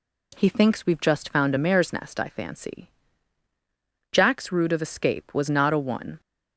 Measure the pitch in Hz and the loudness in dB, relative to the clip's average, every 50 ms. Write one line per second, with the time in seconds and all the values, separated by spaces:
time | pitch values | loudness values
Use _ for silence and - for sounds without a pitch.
0 | _ _ _ _ _ _ - - - 190 - - 208 220 214 - - - 170 - | _ _ _ _ _ _ -4 0 0 2 4 4 4 4 4 0 0 -2 -2 2
1 | - 160 151 - - - - 151 139 139 135 135 147 175 190 185 165 - - - | 2 0 0 0 -4 -2 0 2 2 2 2 0 0 2 2 2 2 0 -4 -8
2 | - - - - - - _ - - - - - - - - - 180 _ _ _ | -10 -8 -8 -8 -8 -6 _ -10 -10 -10 -12 -12 -12 -12 -12 -12 -18 _ _ _
3 | _ _ _ _ _ _ _ _ _ _ _ _ _ _ _ _ _ _ _ _ | _ _ _ _ _ _ _ _ _ _ _ _ _ _ _ _ _ _ _ _
4 | _ _ - - 185 233 262 - - - 185 175 165 165 165 156 160 - - - | _ _ 2 4 4 4 2 -2 -8 -4 -2 0 0 0 0 -2 -4 -8 -8 -2
5 | - 139 107 - _ - - 143 147 147 147 143 143 147 156 151 139 131 113 - | -2 -2 -2 -2 _ -6 -4 -4 -2 0 2 2 2 2 0 0 -2 -4 -8 -8
6 | - - 160 - _ _ _ _ _ _ _ | -8 -12 -14 -16 _ _ _ _ _ _ _